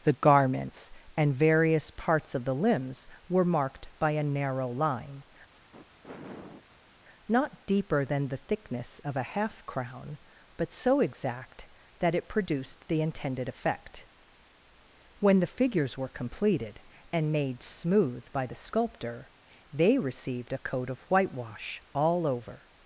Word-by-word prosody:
The 150 - +5
garments, 130 - +4 0.2
and 145 -3 +3
various 160 +1 +5
parts 160 -3 0
of 135 -4 -3
the 130 - 0
limbs, 135 - 0 0.2
were 185 0 +4
marked 145 -6 0
by 155 -1 +3
a 150 0 0
narrow 140 -3 -1
line, 140 +1 -2 2.0
not 250 +4 +1
deeper 195 -8 +2
than 140 -1 -1
the 135 - -4
thickness 130 - -6
of 145 -1 -5
a 130 - 0
half 210 - -4
crown, 130 +3 -8 0.4
but 170 -1 -3
so 260 +2 +3
exact - - -3 0.3
that 175 -1 +3
it - - -2
produced 155 -11 -3
the 160 -2 +1
intended 140 -5 -3
effect. 130 - -5 1.1
When 195 -1 +7
the 175 - +4
figures 175 - 0
were 130 -1 -5
completed 125 - -2 0.3
and 155 -2 +1
made 135 -5 -1
smooth 170 - +1
by 135 -2 -2
the 120 - -12
sculptor, 215 - -4 0.4
they 195 - +5
received 125 - -5
a 135 - -2
coat 130 -1 -4
of 130 - -8
whitewash 125 - 0
all 160 +4 +3
over. 125 -5 -4
145 Hz, 135 wpm, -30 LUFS, 130-175 Hz, 2.0 s, When